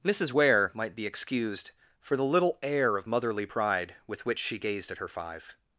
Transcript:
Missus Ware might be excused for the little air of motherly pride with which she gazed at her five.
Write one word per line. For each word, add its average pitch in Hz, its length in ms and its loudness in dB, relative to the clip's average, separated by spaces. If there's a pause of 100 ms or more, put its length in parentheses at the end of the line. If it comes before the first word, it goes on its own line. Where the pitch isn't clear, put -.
Missus 175 300 0
Ware 123 440 6
might 110 200 -6
be 110 100 -6
excused 110 680 -4 (260)
for - 160 -2
the 131 80 0
little 170 400 2
air 135 340 2
of 98 120 -6
motherly 113 400 0
pride 101 500 0 (140)
with 104 160 -8
which 120 160 0
she 113 180 -6
gazed 101 320 -4
at 92 60 -8
her 90 120 -8
five. 82 460 -12 (240)